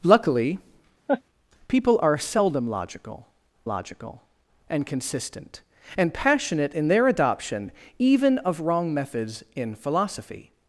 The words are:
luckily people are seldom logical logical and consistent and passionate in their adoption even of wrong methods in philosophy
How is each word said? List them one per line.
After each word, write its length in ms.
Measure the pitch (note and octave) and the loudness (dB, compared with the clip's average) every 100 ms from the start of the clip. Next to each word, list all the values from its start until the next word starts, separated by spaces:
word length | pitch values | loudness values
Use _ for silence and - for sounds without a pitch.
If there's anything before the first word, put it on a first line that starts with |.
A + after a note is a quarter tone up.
luckily 540 | E3+ A3+ G3 B2 B2 F#3+ _ _ _ _ - C4 _ _ _ _ - | 8 6 6 0 0 -4 _ _ _ _ -4 -4 _ _ _ _ 0
people 320 | B3+ B3 A#3 | 2 4 4
are 140 | D#3+ D3 | 4 2
seldom 500 | - A3 G3 C#3 A#2+ | 0 0 2 0 -2
logical 640 | G2+ F2 - - G#2+ - _ _ _ | -4 -6 -12 -16 -18 -20 _ _ _
logical 600 | A2+ G2 F#2 - A2+ A#2 _ _ _ _ _ | -6 -6 -8 -14 -16 -16 _ _ _ _ _
and 160 | D#3 | -6
consistent 800 | C#3 C3+ - C3 - - - - _ _ - - | -4 -6 -6 -8 -8 -14 -18 -20 _ _ -10 -2
and 160 | F3 | -2
passionate 600 | - C#4 D4 - D#3+ C#3+ | 0 0 0 0 -2 -2
in 140 | D3+ D3+ | -2 2
their 180 | G3+ B3+ | 4 4
adoption 640 | F3+ C3+ G#2 - G#2+ G2+ - - _ | 2 0 0 -6 -8 -8 -14 -20 _
even 380 | B3+ C4+ C#4 B3+ | 2 4 4 2
of 220 | F#3 E3 | 0 -2
wrong 320 | D#3+ E3+ E3+ | 0 0 0
methods 500 | D3 C3+ A#2+ A2 A2 - | -2 -2 -6 -6 -10 -14
in 200 | - A#2 | -8 -6
philosophy 800 | G#2+ C#3+ E3 G3+ - - G#2+ - _ | -6 -2 0 -2 -6 -14 -16 -18 _